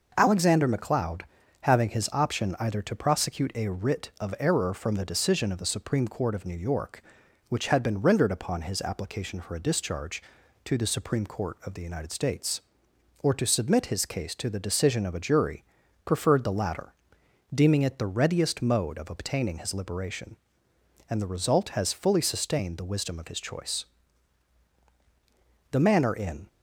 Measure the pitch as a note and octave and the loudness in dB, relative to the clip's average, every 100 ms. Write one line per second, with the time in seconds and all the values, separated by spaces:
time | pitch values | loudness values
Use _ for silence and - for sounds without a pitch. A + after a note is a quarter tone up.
0 | _ - G3 G3+ E3+ D#3+ C#3 G#2+ - D3+ | _ 4 4 6 6 6 4 0 0 -2
1 | E2+ E2+ - _ _ _ - B2 A2+ A#2 | 0 -8 -12 _ _ _ 4 4 4 0
2 | G#2 C3+ D3+ - G#3 - A#2 G#2 - A2 | -2 0 0 0 -2 -2 -2 -4 -6 -2
3 | D3 D3+ - - C3+ A#2 G#2+ F#2 A2+ C#3+ | 0 2 0 -2 -4 -2 -4 -2 -2 -2
4 | - _ G#2 F#2+ C#3+ E3 F#2 G2 A2+ G2+ | -6 _ -8 -2 2 2 0 0 -2 -2
5 | F#2 E2+ - F#3 G#2+ F2+ - G#2 - C#3 | -2 -2 0 0 0 -2 -4 -6 -2 -2
6 | A#2+ - B2 G#2 F#2 F2 G2+ B2+ - - | -2 -2 -2 -2 -6 -4 -2 -2 -2 -14
7 | - - _ _ _ A#2+ - C#3+ A#2 G2+ | -20 -20 _ _ _ -4 2 2 2 2
8 | C3+ G#3+ A2+ F#2 - E2+ D#2+ F#2 D#2+ - | 4 4 4 2 -4 -4 -4 -4 -4 -6
9 | F#2+ - F#2 F#2 - E2 C#3+ D#3+ - D2+ | -6 -8 -8 -8 -8 -4 -2 -2 -2 -6
10 | D#2 - - _ _ _ - C3 A2+ - | -6 -10 -14 _ _ _ -2 0 0 -2
11 | - A#2 G2+ - F2+ - - G2 E2+ E2+ | -2 -2 -2 -6 -6 -6 -12 -10 -8 -8
12 | D#2 - C#3 F2+ - - _ _ _ _ | -8 -2 -2 -2 -6 -6 _ _ _ _
13 | _ _ C#3+ C3 A#2+ - A2+ A#3+ - G2+ | _ _ 0 0 0 0 2 2 2 -4
14 | - - D2+ - B2+ G2+ G2 - D3 A#2 | -2 -6 -8 -6 -6 -4 -2 2 4 4
15 | G2 F2 - D3+ D#2+ D2+ _ _ _ _ | -2 -4 2 2 2 -4 _ _ _ _
16 | - D#3 D#3+ C#3+ A#2 G2 G2 D#2 - _ | -2 2 4 4 4 0 -2 -4 -10 _
17 | _ _ _ _ _ C3+ D3+ D3+ C3+ - | _ _ _ _ _ 4 6 6 2 0
18 | G#2 F#2+ D3+ F3 D#3+ - A#2+ A#2+ D#2 D2+ | -2 2 4 4 0 0 2 2 0 -6
19 | D#2+ - - C#3 A#2 D#2+ - G2 F2+ F2 | -10 -10 -4 -2 -2 -4 -6 -6 -4 -6
20 | F#2 - - A2+ _ _ _ _ _ _ | -6 -8 -12 -18 _ _ _ _ _ _
21 | _ A2 G2 F#2 G#2+ D3 - - F#2+ - | _ -4 -2 -2 2 2 2 -2 -2 0
22 | F#3 G3 - - - D3+ F#2 E2+ F#2 G2+ | 2 2 0 -4 -2 -2 -2 -6 -6 -4
23 | - E2+ D#2+ E2+ - - - - - _ | -4 -8 -8 -10 -8 -10 -6 -8 -8 _
24 | _ _ _ _ _ _ _ _ _ _ | _ _ _ _ _ _ _ _ _ _
25 | _ _ _ _ _ _ _ C3+ F3+ G3 | _ _ _ _ _ _ _ 4 6 6
26 | A#2+ G#2+ F#2+ D2 G2 _ | 4 0 -4 -6 -14 _